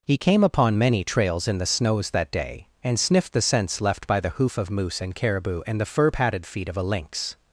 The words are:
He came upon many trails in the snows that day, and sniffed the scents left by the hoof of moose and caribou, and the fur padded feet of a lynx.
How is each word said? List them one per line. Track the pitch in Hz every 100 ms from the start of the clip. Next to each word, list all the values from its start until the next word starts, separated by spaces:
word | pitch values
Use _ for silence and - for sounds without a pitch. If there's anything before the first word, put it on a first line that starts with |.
He | - 143
came | - 208
upon | 202 - 117 107
many | 127 113
trails | 87 - 95 85 113
in | 95
the |
snows | 87 - 117 107 98
that | 95 82
day, | 95 71 - - _
and | 127 120
sniffed | - 185 -
the | 120
scents | - 123 95 -
left | 101 98 -
by | 101
the | 92
hoof | - 131 -
of | 92
moose | 101 90 -
and | 92
caribou, | - 117 98 92 87 -
and | 110
the |
fur | 110 - 151
padded | - 123 98
feet | 85 95 92
of | 90
a |
lynx. | 92 101 78 - - - _